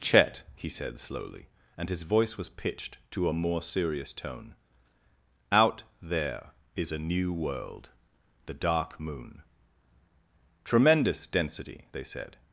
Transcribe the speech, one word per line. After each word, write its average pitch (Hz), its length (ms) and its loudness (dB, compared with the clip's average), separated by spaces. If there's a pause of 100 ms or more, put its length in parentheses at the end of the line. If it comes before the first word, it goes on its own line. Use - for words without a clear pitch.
"Chet," - 420 4 (120)
he - 120 -10
said 64 320 -6
slowly, 50 480 -10 (300)
and 87 120 -6
his 85 140 -4
voice 110 360 2
was 90 100 -6
pitched - 480 -8 (140)
to 90 180 0
a 78 40 0
more 85 280 0
serious 78 520 -2
tone, 58 420 -10 (960)
"out 110 300 6 (180)
there 78 520 -2 (220)
is 85 160 -2
a 78 80 -2
new 90 340 0
world, 62 580 -6 (560)
the 71 80 -8
Dark 82 440 0
Moon. 69 440 -10 (1200)
'Tremendous 123 600 6
density,' - 680 -2
they 67 100 -6
said. - 360 -8 (140)